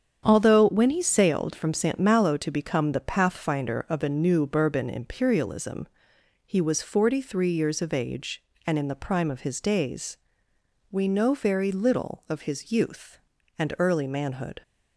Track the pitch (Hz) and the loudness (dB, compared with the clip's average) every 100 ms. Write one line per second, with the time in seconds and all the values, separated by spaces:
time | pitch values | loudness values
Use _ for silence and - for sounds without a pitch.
0 | _ _ - 214 220 214 214 196 247 330 | _ _ 6 6 8 8 6 4 2 2
1 | 349 - 185 143 - - 160 156 165 - | 0 4 4 2 -4 -4 -4 0 -2 2
2 | 196 226 185 147 - 143 - 170 151 135 | 4 4 4 0 -4 -6 -2 0 0 -2
3 | - - 185 - - 139 127 117 - 151 | -4 0 0 -2 -4 -4 -4 -6 -4 -4
4 | 147 147 175 175 143 156 156 143 123 - | -2 0 2 2 0 0 0 0 -4 -8
5 | - - 254 208 104 - - - - _ | -12 -2 0 0 -2 -6 -8 -10 -12 _
6 | _ _ _ _ _ 196 160 156 - 208 | _ _ _ _ _ 0 0 -2 -2 0
7 | 226 269 262 190 180 170 151 156 165 143 | 2 0 -4 -2 0 0 -2 -2 -4 -4
8 | 123 127 - - _ _ - 156 143 139 | -4 -8 -10 -14 _ _ -4 -2 -2 -8
9 | - 180 165 131 143 127 202 208 131 82 | -4 -2 -2 -4 -6 -4 -2 -2 -2 -6
10 | - - _ _ _ _ _ _ _ 190 | -12 -14 _ _ _ _ _ _ _ -4
11 | 196 196 233 277 214 190 196 190 240 240 | 0 2 0 0 0 0 -2 0 0 0
12 | - - _ 156 - 143 - 226 - - | -4 -12 _ -6 -6 -8 -2 0 0 -4
13 | - - _ _ _ - 151 - 180 165 | -20 -20 _ _ _ -6 -6 0 0 0
14 | 135 139 143 131 135 - _ _ _ | -2 -4 -6 -6 -10 -12 _ _ _